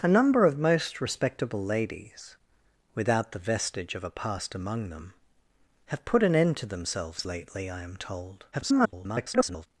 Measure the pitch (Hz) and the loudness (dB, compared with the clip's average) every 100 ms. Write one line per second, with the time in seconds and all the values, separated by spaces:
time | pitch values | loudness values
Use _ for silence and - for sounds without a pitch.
0 | 175 202 269 262 180 143 160 165 - - | 8 6 6 6 6 4 4 4 0 -6
1 | 131 - 131 - 123 104 98 110 110 - | -6 -2 -2 -2 -4 -2 0 0 0 -6
2 | 107 - - - _ _ _ _ _ - | -16 -20 -20 -20 _ _ _ _ _ -2
3 | 107 113 107 98 87 110 - - 87 95 | 2 2 0 -6 -2 -2 -2 -6 -8 -8
4 | 90 - 113 98 - 95 92 117 101 80 | -8 -6 -6 -6 -6 -6 -4 -4 -6 -10
5 | 90 _ _ _ _ _ _ _ - 143 | -14 _ _ _ _ _ _ _ -10 -10
6 | - 233 202 160 170 151 107 92 85 98 | 0 4 6 6 4 0 -6 -6 -6 -6
7 | 82 82 92 87 - 98 95 90 87 92 | -6 -8 -6 -8 -8 -10 -8 -8 -10 -12
8 | - 92 90 95 - 139 - 277 240 90 | -8 -8 -10 -16 -10 -8 0 4 2 0
9 | 92 113 - 240 - 85 76 _ | -4 -4 0 0 0 -4 -12 _